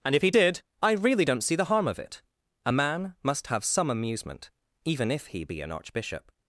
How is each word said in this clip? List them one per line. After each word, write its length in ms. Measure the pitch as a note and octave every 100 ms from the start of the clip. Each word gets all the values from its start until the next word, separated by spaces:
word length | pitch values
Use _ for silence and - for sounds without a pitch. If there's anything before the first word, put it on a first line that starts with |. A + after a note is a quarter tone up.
"And 120 | C3+
if 80 | C#3+
he 100 | F#3+
did, 320 | A3 F3+ F3+ _ _
I 100 | G#3+
really 320 | G#3+ A3+ B3
don't 180 | D3 B2+
see 120 | -
the 100 | E3
harm 220 | F#3 G#3+ D#3
of 120 | F2+
it. 240 | - - _ _ _ _
A 80 | A#2
man 440 | B2+ D3 E3 F#3+ -
must 240 | C3+ C#3+ -
have 160 | A2+
some 260 | - - D#3+
amusement, 600 | A2+ A2+ A2+ - C#2+ - _ _ _
even 280 | - D#3 A2
if 160 | D3 -
he 160 | F#2
be 180 | D#2+ D#2+
an 100 | D2+
archbishop." 600 | D#2+ - A#2 - D2+ _ _